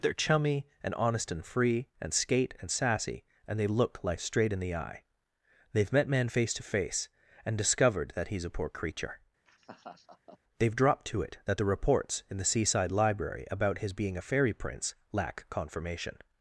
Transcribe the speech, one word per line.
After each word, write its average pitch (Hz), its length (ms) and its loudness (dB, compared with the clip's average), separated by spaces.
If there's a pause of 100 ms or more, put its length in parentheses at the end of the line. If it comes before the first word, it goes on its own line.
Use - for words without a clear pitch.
They're - 120 0
chummy 147 540 2 (160)
and 95 120 -4
honest 117 360 0
and 82 140 -4
free 123 420 2 (140)
and 82 120 -4
skate - 460 2
and 92 120 -8
sassy, 113 520 0 (240)
and 107 120 -2
they 104 80 2
look 110 360 2
life 87 160 -2
straight 110 340 0
in 95 60 -2
the 90 160 -4
eye. - 280 -8 (720)
They've 107 200 4
met 135 160 4
man 127 200 2
face 117 280 2
to - 80 -8
face, - 460 -2 (360)
and 110 120 -2
discovered 104 580 2
that 87 140 -4
he's 92 160 -4
a 85 40 -6
poor 80 200 -4
creature. - 520 -6 (1400)
They've 113 160 2
dropped 131 320 2
to 104 140 -2
it - 240 -6
that 101 140 0
the 104 80 0
reports - 640 2
in 98 80 -8
the 92 80 -4
Seaside 101 460 2
Library 101 600 0
about 98 280 0
his 98 140 -4
being 95 240 -2
a 90 40 -6
fairy 131 320 2
prince - 420 -8 (160)
lack 92 380 -4
confirmation. 82 680 -6 (240)